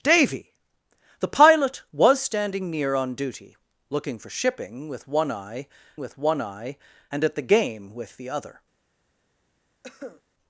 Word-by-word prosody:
Davy, 315 -1 +4 0.7
the - - -2
pilot, 295 -3 +6
was 270 0 +5
standing 205 -7 -3
near 140 -4 -2
on 130 -1 -2
duty, 135 -3 -9 0.3
looking 145 -3 -5
for - - -17
shipping 155 - -4
with 135 -3 -12
one 155 +1 0
eye 115 +8 -9 0.3
with 135 -2 -12
one 155 +1 0
eye 115 +8 -9 0.3
and 145 +2 -3
at 155 - 0
the - - -5
game 110 - +1
with 120 -4 -12
the 125 0 -12
other. - - -9
145 Hz, 135 wpm, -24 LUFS, 125-205 Hz, 0.7 s, pilot